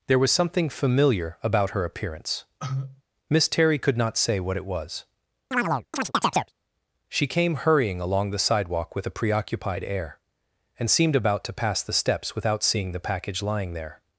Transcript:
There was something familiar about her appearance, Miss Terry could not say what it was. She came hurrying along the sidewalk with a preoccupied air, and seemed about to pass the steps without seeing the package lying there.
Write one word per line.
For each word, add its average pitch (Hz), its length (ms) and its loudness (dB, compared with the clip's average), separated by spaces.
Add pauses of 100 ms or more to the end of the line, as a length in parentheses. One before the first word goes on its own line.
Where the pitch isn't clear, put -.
There 131 120 4
was 131 120 4
something 170 380 0
familiar 123 720 2
about 101 280 2
her 92 140 0
appearance, - 600 -6 (840)
Miss 151 180 4
Terry 160 300 4
could 131 180 2
not 113 220 0
say 104 220 2
what 92 160 0
it 87 100 -4
was. 85 380 -6 (2000)
She - 180 0
came 175 280 2
hurrying 120 460 2
along 98 300 0
the 101 80 -4
sidewalk 87 560 0
with 101 120 -4
a - 100 -6
preoccupied 104 680 -2
air, 95 360 -6 (600)
and 113 100 -2
seemed 160 260 4
about 104 300 2
to - 80 -6
pass 104 300 -2
the 95 100 -6
steps - 420 -2
without 107 280 0
seeing 95 280 0
the 87 80 -6
package 95 440 -4
lying 101 300 -2
there. 80 280 -8 (180)